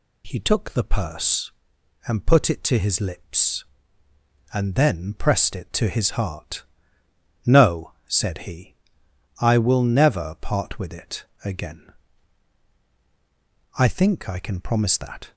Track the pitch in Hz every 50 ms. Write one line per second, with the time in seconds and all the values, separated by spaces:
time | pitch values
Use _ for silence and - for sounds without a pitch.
0 | _ _ _ _ - - - 110 - - 208 208 - - - 127 110 - - -
1 | 90 78 78 - - - - - - - _ _ _ _ _ _ _ _ _ _
2 | _ - 117 101 - - 160 156 - - 156 - - - 131 110 92 104 92 -
3 | 107 92 90 - _ _ - - - - - - - _ _ _ _ _ _ _
4 | _ _ _ _ _ _ _ _ _ _ - 104 98 98 90 123 143 151 98 82
5 | 87 98 107 _ - 156 139 - - - - 92 - _ - - 117 - - 117
6 | 104 - - - 110 90 76 76 _ _ - - - _ _ _ _ _ _ _
7 | _ _ _ _ _ _ _ _ _ 120 127 143 123 92 87 82 78 - _ _
8 | _ _ - - - 95 82 - - 101 85 85 90 - _ _ _ _ _ _
9 | _ _ _ _ _ _ _ - 120 117 120 120 113 120 131 127 123 120 117 131
10 | 151 151 - 92 78 78 80 _ - - 107 98 98 - - - 98 82 87 85
11 | - _ - - - _ _ _ - 104 92 87 - 78 76 - - - _ -
12 | _ _ _ _ _ _ _ _ _ _ _ _ _ _ _ _ _ _ _ _
13 | _ _ _ _ _ _ _ _ _ _ _ _ _ _ _ - 127 120 - -
14 | 185 208 190 - - - 90 90 - - 101 90 - - 117 107 107 98 - -
15 | - - - - - - _